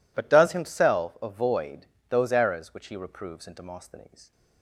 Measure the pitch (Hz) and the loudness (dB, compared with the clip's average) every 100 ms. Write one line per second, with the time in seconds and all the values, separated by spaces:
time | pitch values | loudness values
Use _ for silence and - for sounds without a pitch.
0 | _ - - 151 170 180 160 - 160 101 | _ -10 6 6 6 0 -8 2 2 2
1 | 85 - 113 98 123 107 73 71 _ _ | -4 -10 -12 -4 -2 -2 -6 -14 _ _
2 | _ 123 123 120 113 85 82 - - 104 | _ 0 2 2 2 0 -10 -20 -14 -12
3 | 92 - 95 82 - 87 90 90 - - | -12 -12 -12 -12 -16 -16 -16 -16 -16 -20
4 | - - - _ _ _ | -20 -20 -20 _ _ _